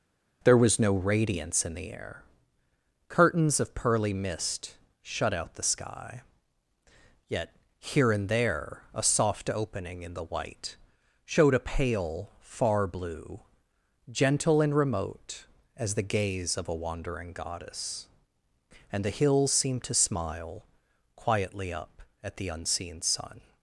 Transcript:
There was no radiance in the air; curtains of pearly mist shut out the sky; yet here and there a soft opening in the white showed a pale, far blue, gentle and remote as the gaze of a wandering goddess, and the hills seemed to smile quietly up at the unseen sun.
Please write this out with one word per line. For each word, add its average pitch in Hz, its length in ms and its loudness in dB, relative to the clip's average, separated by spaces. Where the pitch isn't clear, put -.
There 123 120 10
was 120 240 6
no 101 120 4
radiance 95 720 0
in 82 100 -6
the 87 180 -10
air; - 320 -14
curtains 165 500 6
of - 160 -2
pearly 113 360 2
mist 95 640 -4
shut 107 320 -2
out 80 180 -6
the - 160 -4
sky; - 540 -8
yet 85 260 -4
here 127 340 2
and 101 160 0
there 110 540 -2
a - 80 -4
soft - 480 0
opening 95 500 -6
in 87 140 -10
the 85 80 -6
white - 540 -8
showed 147 280 6
a 123 60 4
pale, 101 800 0
far 104 480 0
blue, 87 540 -8
gentle 143 520 2
and 147 120 2
remote 110 680 -2
as 104 180 -2
the 101 160 -2
gaze 95 460 0
of 92 140 -6
a 82 100 -4
wandering 85 540 -6
goddess, - 760 -10
and 101 140 -2
the 101 120 -2
hills 139 360 4
seemed 127 320 0
to - 220 2
smile 82 600 -6
quietly 98 560 -2
up - 280 -10
at 101 140 -10
the 95 100 -6
unseen 82 540 -6
sun. - 400 -4